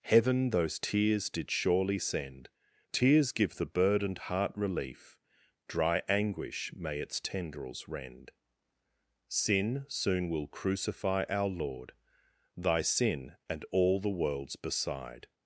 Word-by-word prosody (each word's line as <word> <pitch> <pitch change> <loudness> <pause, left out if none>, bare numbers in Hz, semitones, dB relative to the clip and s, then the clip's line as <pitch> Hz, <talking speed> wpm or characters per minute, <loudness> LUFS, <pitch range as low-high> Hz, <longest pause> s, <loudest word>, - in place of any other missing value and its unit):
Heaven 125 +3 +5
those 85 -7 +1
tears 105 0 +2
did - - -5
surely 95 +2 +2
send. 65 -6 -4 0.4
Tears 135 +1 +6
give 105 -7 +1
the - - -2
burdened 95 +1 +2
heart 95 +3 -1
relief; 95 -11 -5 0.5
Dry 80 +1 +1
anguish 100 0 -1
may 75 -3 -5
its - - -3
tendrils 75 -9 -6
rend. 65 -1 -10 1.0
Sin 110 +7 +2
soon 90 -9 0
will 75 -3 -2
crucify 95 0 -1
our 100 0 +1
Lord, 70 -9 -6 0.6
Thy 85 -2 +2
sin, 65 -2 +1
and - - -6
all 95 +1 +4
the 105 +2 -1
world's 70 -8 -2
beside. - - -4
95 Hz, 120 wpm, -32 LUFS, 75-100 Hz, 1.0 s, Tears